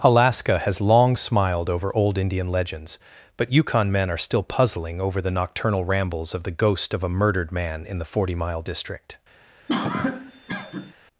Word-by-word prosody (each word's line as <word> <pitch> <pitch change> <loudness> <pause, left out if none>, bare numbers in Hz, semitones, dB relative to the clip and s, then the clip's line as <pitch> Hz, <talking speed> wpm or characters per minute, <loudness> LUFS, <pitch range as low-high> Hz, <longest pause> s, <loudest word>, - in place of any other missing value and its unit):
Alaska 120 0 +6
has 100 -1 0
long 120 +5 +6
smiled 95 -8 +2
over 90 +2 -2
old 105 -2 +1
Indian 95 -1 -2
legends, 90 -3 -3 0.4
but 120 +1 -3
Yukon 115 -8 +3
men 95 -1 +1
are 85 - -3
still - - +2
puzzling 85 -8 0
over 95 0 -2
the 95 0 -3
nocturnal 90 +2 -1
rambles 90 -3 -1
of 90 - -6
the 90 -2 -7
ghost 105 -2 +1
of - - -3
a 90 - -1
murdered 95 -2 0
man 80 -3 -5
in 95 -1 -8
the 80 - -6
Forty 95 +1 -2
Mile 85 -1 -4
District. - - -6
95 Hz, 160 wpm, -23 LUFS, 85-105 Hz, 0.4 s, Alaska